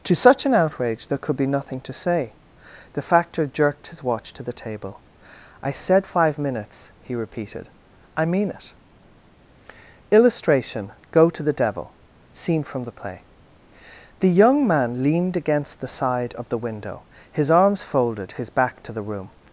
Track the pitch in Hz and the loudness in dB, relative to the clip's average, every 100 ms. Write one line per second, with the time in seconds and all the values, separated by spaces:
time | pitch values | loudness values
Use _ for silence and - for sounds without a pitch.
0 | - 180 247 277 277 233 160 - 123 113 | 2 6 6 6 2 2 0 -2 -4 -4
1 | - 139 - 135 135 139 135 131 - 135 | -6 -6 -4 -2 0 -2 -6 -12 -6 -4
2 | 180 175 117 - _ _ - - - - | -2 -2 -4 -12 _ _ -20 -20 -10 -10
3 | - 170 170 - 147 156 147 143 - 170 | 2 2 2 -4 -4 2 0 0 -14 -8
4 | 127 113 - - 123 - 113 107 95 - | -4 -4 -6 -10 -10 -8 -10 -10 -10 -14
5 | _ _ - - - - 139 143 - 190 | _ _ -20 -20 -20 -10 -4 -2 2 2
6 | 190 180 160 147 143 120 104 - - _ | 2 0 0 0 -4 -4 -8 -12 -12 _
7 | - 120 110 - 104 - - _ _ _ | -8 -6 -6 -8 -10 -12 -14 _ _ _
8 | _ - 170 185 208 - - - _ _ | _ -4 -2 0 -2 -6 -16 -20 _ _
9 | - _ _ _ _ _ - - - - | -20 _ _ _ _ _ -20 -20 -20 -20
10 | _ 208 240 - - 135 - 117 98 - | _ 6 6 2 2 2 0 -10 -10 -16
11 | _ 160 165 - 147 143 117 98 - _ | _ 4 4 2 -4 0 -2 -2 -12 _
12 | _ _ _ - - 160 143 131 120 - | _ _ _ -6 -2 -2 -2 -8 -10 -10
13 | 98 92 - _ _ _ _ - - - | -12 -12 -18 _ _ _ _ -20 -20 -20
14 | - _ 185 175 220 285 247 156 120 123 | -20 _ 2 6 6 4 2 2 0 0
15 | 139 170 180 160 147 147 139 - 135 - | 0 0 -2 -4 -2 -2 -2 -6 -4 -2
16 | 135 123 120 - 120 117 117 107 101 90 | 0 -2 -4 -8 -6 -6 -4 -8 -10 -14
17 | _ - - - 143 165 196 202 - 139 | _ -20 -10 -2 2 4 4 0 -2 0
18 | 120 104 95 - 117 - 127 - - 110 | 0 -2 -10 -8 -4 -2 -2 -4 -10 -8
19 | 104 101 95 _ - | -6 -8 -10 _ -20